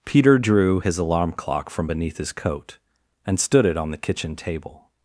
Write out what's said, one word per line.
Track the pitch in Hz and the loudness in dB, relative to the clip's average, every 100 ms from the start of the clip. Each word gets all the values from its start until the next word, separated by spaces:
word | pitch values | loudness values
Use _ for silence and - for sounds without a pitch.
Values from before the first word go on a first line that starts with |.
Peter | - 143 135 135 | 2 4 6 6
drew | 110 104 92 92 | 4 4 4 2
his | 95 85 | 0 -2
alarm | 82 85 85 | 0 0 0
clock | - - 71 - | -4 -6 -6 -6
from | - 80 | -6 -4
beneath | 80 82 - | -2 -4 -6
his | 78 | -10
coat | - 90 73 - - _ _ _ _ - | -6 -6 -6 -10 -20 _ _ _ _ -6
and | 95 | -4
stood | - 139 101 | 2 4 4
it | 80 | 0
on | 78 | -6
the | 78 | -6
kitchen | - 92 80 78 | -6 -6 -6 -8
table. | - 82 - - _ _ | -8 -8 -10 -20 _ _